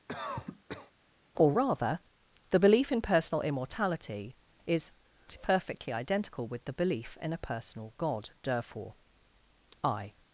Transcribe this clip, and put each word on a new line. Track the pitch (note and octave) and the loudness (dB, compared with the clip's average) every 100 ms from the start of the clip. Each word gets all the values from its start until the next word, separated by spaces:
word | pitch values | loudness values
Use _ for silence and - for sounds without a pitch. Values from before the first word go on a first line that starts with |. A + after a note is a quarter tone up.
| - - - - - - _ - - _ _ _ _ - | -10 -8 -6 -6 -8 -14 _ -16 -16 _ _ _ _ 4
Or | D3+ | 6
rather: | E3+ C4+ - A2+ D#3 _ _ _ - _ | 6 2 0 0 -2 _ _ _ -20 _
the | F3+ | 6
belief | G3+ A3+ C4+ | 8 8 4
in | A#3 | -2
personal | - E3+ - D#3 | 2 4 4 2
immortality | D3+ C#3 B2+ - G3 E3 - G#2 G#2 - _ _ - | 0 -2 -2 -2 0 -2 -4 -6 -10 -14 _ _ -2
is | E3 - - _ _ - - | 0 0 -2 _ _ -18 -10
perfectly | - F#3+ - - - | 0 0 0 -10 -6
identical | A#2 C3 G3 G#3 - A#2 | -6 -2 -2 -2 -6 -6
with | A#2+ | -6
the | - | -8
belief | C3 F3+ A#2+ A#2 - | -2 0 -2 -6 -8
in | D#3+ | -6
a | E3 | -6
personal | - A2+ - A2+ A2 - | -6 -6 -6 -8 -12 -6
God; | D#3+ A2 - - | -4 -4 -6 -8
therefore | C3+ B2 - A2 G2+ - _ _ _ _ _ _ _ - | -2 -2 -4 -10 -12 -14 _ _ _ _ _ _ _ -4
i. | C#3+ G#2 G#2 _ _ | -2 -2 -8 _ _